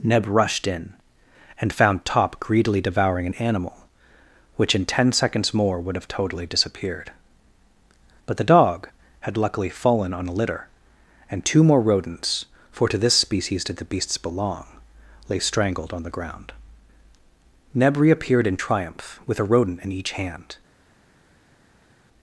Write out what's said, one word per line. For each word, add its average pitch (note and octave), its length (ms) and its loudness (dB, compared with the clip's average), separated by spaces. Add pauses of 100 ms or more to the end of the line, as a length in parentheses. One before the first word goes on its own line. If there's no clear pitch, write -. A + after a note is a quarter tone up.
Neb A2+ 240 4
rushed G#2 400 2
in, F#2 260 -6 (640)
and G#2+ 140 -2
found G2+ 320 4
Top - 340 0
greedily G#2+ 420 2
devouring F#2 460 0
an F#2 80 -4
animal, A2 500 -4 (680)
which - 180 0
in F#2+ 120 0
ten B2+ 260 2
seconds - 420 -2
more G2+ 260 0
would F2+ 160 -6
have F2+ 120 -8
totally F2+ 400 -6
disappeared. - 640 -4 (1120)
But A2 120 -4
the - 60 -4
dog A#2 460 4 (320)
had G#2 160 -6
luckily G#2 320 -2
fallen G#2+ 440 0
on F2+ 140 -6
a F2 60 -6
litter, G2 360 -4 (600)
and G2 160 -8
two D#3 180 6
more D3+ 180 6
rodents, G2 640 0 (260)
for - 180 0
to A2 80 -2
this A#2 160 2
species F#2+ 500 0
did F2 140 -8
the F2 80 -10
beasts - 320 -6
belong, F2+ 480 -6 (640)
lay F#2 100 -2
strangled F2+ 540 -2
on F2 100 -8
the E2+ 60 -10
ground. - 420 -10 (1200)
Neb C3+ 220 4
reappeared C#3+ 520 4
in F#2 100 0
triumph - 720 -4
with A2+ 120 -2
a A2 60 0
rodent G2+ 380 2
in G2 80 -6
each F#2+ 220 -6
hand. F2+ 440 -10 (1700)